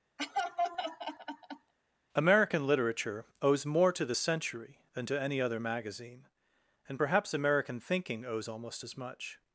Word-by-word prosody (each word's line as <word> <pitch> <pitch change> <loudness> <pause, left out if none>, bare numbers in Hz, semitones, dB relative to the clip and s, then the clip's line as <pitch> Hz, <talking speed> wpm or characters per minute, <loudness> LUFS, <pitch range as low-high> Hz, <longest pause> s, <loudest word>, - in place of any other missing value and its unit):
American 175 -2 +5
literature 115 -5 +1 0.2
owes 140 0 +4
more 175 +5 +5
to 170 -3 -2
the 120 -5 -1
Century 140 -5 -2 0.2
than 125 -1 -5
to 140 +2 -1
any 135 0 -1
other 120 -3 0
magazine, 120 +2 -6 0.6
and 135 - -8
perhaps 195 +9 +2
American 145 -4 +1
thinking 125 -8 -3
owes 110 -2 -5
almost 115 +1 -9
as 120 - -10
much. 125 -2 -10
135 Hz, 125 wpm, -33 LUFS, 120-150 Hz, 0.6 s, American